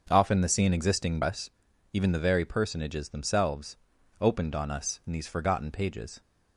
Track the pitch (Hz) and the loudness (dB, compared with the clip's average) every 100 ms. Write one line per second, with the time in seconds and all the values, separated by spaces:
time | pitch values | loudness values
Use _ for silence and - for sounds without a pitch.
0 | - 95 98 98 87 - 98 87 90 98 | 6 4 6 2 2 4 4 4 2 0
1 | 90 82 73 - - _ _ _ _ 101 | -2 -2 -2 -4 -12 _ _ _ _ 0
2 | 95 85 87 92 82 110 107 82 78 76 | 2 2 2 2 0 -2 -2 -2 -4 -4
3 | 76 73 - 104 90 73 71 - _ _ | -6 -8 -2 0 0 -2 -12 -18 _ _
4 | _ _ 107 117 80 73 73 71 - - | _ _ 0 2 -4 -4 -4 -6 -6 -10
5 | - 82 - - 90 82 73 85 98 - | -8 -6 -6 -4 -2 -2 -4 -6 -6 -6
6 | 55 - _ _ _ | -14 -16 _ _ _